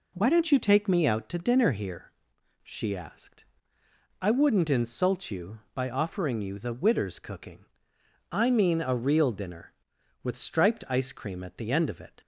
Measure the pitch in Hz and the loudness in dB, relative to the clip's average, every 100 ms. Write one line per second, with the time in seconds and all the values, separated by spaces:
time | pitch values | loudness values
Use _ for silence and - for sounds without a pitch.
0 | _ 170 226 339 330 277 - 208 202 175 | _ 0 4 4 4 2 6 4 4 2
1 | 147 110 - 175 202 254 214 101 98 87 | 2 0 -2 -4 0 4 2 0 -4 -6
2 | - _ _ _ _ _ - - 107 95 | -14 _ _ _ _ _ -16 -6 -4 -4
3 | 85 - - - _ _ _ _ _ _ | -8 -16 -20 -20 _ _ _ _ _ _
4 | _ _ 185 247 294 214 151 127 117 - | _ _ 0 2 4 2 2 0 0 0
5 | 185 190 - 95 87 110 _ - 127 127 | 0 0 -4 -8 -8 -14 _ -6 -4 -2
6 | 165 - 156 113 98 98 120 120 185 190 | -4 -2 -2 -2 -4 -4 -6 0 0 2
7 | 98 - - 92 - 87 _ _ _ _ | -2 -6 -12 -12 -12 -18 _ _ _ _
8 | _ _ _ 190 247 240 185 165 131 127 | _ _ _ -2 2 4 4 2 0 0
9 | 127 156 139 101 92 85 - _ _ _ | 2 2 2 0 -8 -10 -16 _ _ _
10 | _ _ 127 120 - - 185 226 - 127 | _ _ -6 -4 -4 2 2 0 -4 -2
11 | 131 - 104 90 92 - 110 143 143 85 | -2 -8 -8 -8 -10 -8 -2 0 0 -4
12 | 85 - | -12 -20